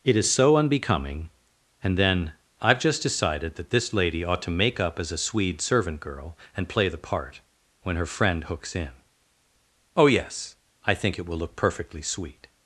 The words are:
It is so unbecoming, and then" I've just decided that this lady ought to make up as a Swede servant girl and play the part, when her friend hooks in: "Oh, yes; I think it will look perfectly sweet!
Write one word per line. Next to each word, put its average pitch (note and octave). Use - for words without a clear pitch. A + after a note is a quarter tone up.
It B2+
is G#2+
so D3
unbecoming, E2
and F#2+
then" F2+
I've B2
just D#3
decided D#2+
that E2+
this -
lady E2+
ought F2
to -
make G2
up F2
as F2
a E2
Swede F#2
servant F2
girl D2
and F#2
play G2
the E2
part, -
when F2+
her E2
friend F2
hooks -
in: D#2+
"Oh, D3+
yes; -
I G#2
think F#2+
it F2+
will E2+
look E2
perfectly E2+
sweet! -